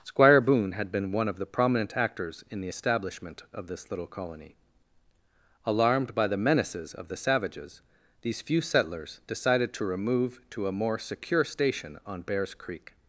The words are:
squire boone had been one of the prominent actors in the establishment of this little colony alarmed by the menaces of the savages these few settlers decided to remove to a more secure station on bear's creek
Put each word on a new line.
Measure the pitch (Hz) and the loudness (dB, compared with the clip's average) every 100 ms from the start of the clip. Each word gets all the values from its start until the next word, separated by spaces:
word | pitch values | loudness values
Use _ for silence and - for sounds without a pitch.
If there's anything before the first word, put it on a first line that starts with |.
squire | - - 139 143 | -4 6 10 10
boone | 120 135 98 | 6 2 2
had | 95 101 | -4 -4
been | 98 95 | -2 -2
one | 104 107 | 0 -2
of | 90 | -4
the | |
prominent | 95 - 123 120 104 | -4 0 2 2 -2
actors | 131 117 - 85 - - | -2 -4 -4 -10 -10 -12
in | 104 | -8
the | 92 | -8
establishment | - 123 113 95 - 85 80 - | -4 -2 -2 -2 -8 -14 -14 -14
of | - 90 | -12 -10
this | 90 - | -12 -8
little | 92 85 | -8 -8
colony | - 90 80 78 _ _ _ _ _ _ _ _ _ _ _ - | -8 -10 -10 -16 _ _ _ _ _ _ _ _ _ _ _ 0
alarmed | 107 117 131 123 | 4 4 4 0
by | 110 107 | 0 0
the | 98 | 2
menaces | 117 151 98 90 80 | 4 2 2 -6 -10
of | - 85 | -12 -10
the | - | -4
savages | - 135 98 - 73 - _ _ _ _ | 0 0 0 -8 -14 -18 _ _ _ _
these | 113 110 | -6 -6
few | - 160 | -2 -2
settlers | - 143 85 85 76 - - | 4 2 2 -6 -10 -16 -8
decided | 110 127 127 120 | -2 2 4 2
to | - | -2
remove | 101 92 107 123 127 123 _ | -4 -2 0 0 0 -4 _
to | - 98 | -4 -2
a | |
more | 98 113 110 | 0 -2 -2
secure | - - - 170 | -6 -10 0 0
station | 139 - 139 - 76 73 - | 0 0 0 0 -10 -14 -10
on | 92 | -8
bear's | 87 98 98 | -2 -2 -2
creek | - - 85 - _ | -6 -10 -12 -12 _